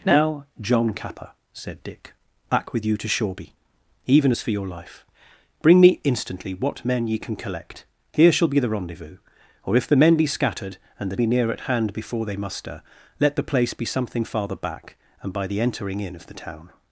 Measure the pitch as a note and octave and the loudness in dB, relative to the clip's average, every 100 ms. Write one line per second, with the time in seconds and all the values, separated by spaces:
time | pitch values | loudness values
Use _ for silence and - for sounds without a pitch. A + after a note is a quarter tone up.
0 | F#3 D#3+ D#3 D3+ C#3 - G#2 A#2 A2+ G#2 | 4 4 4 -4 -12 -12 0 2 2 -2
1 | - - - _ _ - - E2+ - F#2+ | -10 -12 -16 _ _ -14 -14 -12 -14 -14
2 | - _ _ _ _ B2 - A#2 G#2+ G#2 | -20 _ _ _ _ -2 -2 -4 -2 -2
3 | G#2+ - G2+ F#2 - _ _ _ _ _ | -2 -4 -4 -6 -14 _ _ _ _ _
4 | - C#3+ C#3 A#2 - G2+ F#2+ E2+ - - | 2 4 4 0 -2 -4 -4 -10 -14 -20
5 | _ _ _ _ _ _ D#3 F#3 F3+ - | _ _ _ _ _ _ 6 8 8 6
6 | C#3+ B2 - G2 G2 F#2 C3 - B2 B2 | -2 -2 -4 -8 -8 -4 -4 -2 -2 -2
7 | A#2 A2 - G#2+ G2+ F2+ - - _ _ | 0 -4 -4 -6 -6 -8 -10 -20 _ _
8 | _ - E3+ D#3 D#3+ C#3 A#2+ G#2+ F2 E2+ | _ 4 6 6 2 2 0 -4 -6 -10
9 | D#2 F#2 _ _ _ _ - A#2 - C3+ | -14 -16 _ _ _ _ 0 0 4 4
10 | D#3+ D#3+ D#3 - B2+ - G2 F#2+ _ _ | 6 4 2 0 -4 -4 -10 -12 _ _
11 | G2 G2 A2+ B2 A2+ A2+ - B2 A2 G2+ | -6 0 2 2 0 -2 -4 -2 -2 -4
12 | - A#2 G#2+ G2 G2+ - - D#2 _ - | -6 -6 -4 -6 -8 -8 -12 -14 _ -20
13 | _ _ D3 C#3+ C3+ C3+ A#2+ - A#2 C3 | _ _ 0 0 -2 0 0 -4 -6 -4
14 | B2 A#2+ A2+ A2+ G2+ F#2+ F2 D#2+ - _ | -4 -4 -4 -4 -4 -6 -6 -8 -16 _
15 | _ _ G2 F#2+ F#2+ G2+ A#2+ - G2+ G2 | _ _ -8 -4 -4 0 -2 -2 -6 -6
16 | G2 E2+ - - - D#2+ E2+ _ _ | -6 -10 -16 -14 -14 -14 -18 _ _